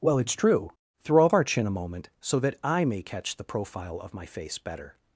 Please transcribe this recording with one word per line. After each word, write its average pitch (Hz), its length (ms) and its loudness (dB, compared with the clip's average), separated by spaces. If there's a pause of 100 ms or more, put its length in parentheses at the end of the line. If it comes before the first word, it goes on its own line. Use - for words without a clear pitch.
"Well 147 160 4
it's 127 160 0
true. 185 380 2 (320)
Throw 160 240 6
up 170 80 4
our - 100 4
chin 110 240 0
a 101 40 -2
moment, 87 380 -6 (120)
so - 180 0
that 131 240 -2
I 165 220 2
may 104 160 0
catch - 340 -8
the - 80 -14
profile 90 560 -6
of 90 140 -12
my 87 140 -12
face - 320 -12
better. 76 380 -12 (200)